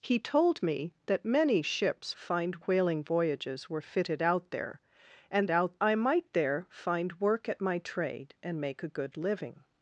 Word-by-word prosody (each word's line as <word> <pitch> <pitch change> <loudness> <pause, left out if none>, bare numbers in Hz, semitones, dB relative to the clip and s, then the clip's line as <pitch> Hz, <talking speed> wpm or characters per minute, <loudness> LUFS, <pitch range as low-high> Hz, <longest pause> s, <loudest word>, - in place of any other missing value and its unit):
He 245 - +2
told 310 - +3
me 160 0 -1
that 195 +1 +1
many 270 - +4
ships 190 +6 0
find 175 -1 -3
whaling 180 -4 +2
voyages 150 -5 -1
were 155 -2 -4
fitted 170 0 -2
out 175 +1 +2
there, - - -6 0.5
and 200 -1 +2
out 175 +2 +2
I 215 +1 +5
might 290 +10 +2
there 155 0 +1
find 175 -1 -3
work 215 +3 +1
at 210 - -3
my 185 -2 0
trade 165 -5 -5
and 170 -3 -4
make 140 +2 -5
a - - -3
good 140 -1 -7
living. 185 -3 -4
175 Hz, 170 wpm, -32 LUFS, 160-200 Hz, 0.5 s, I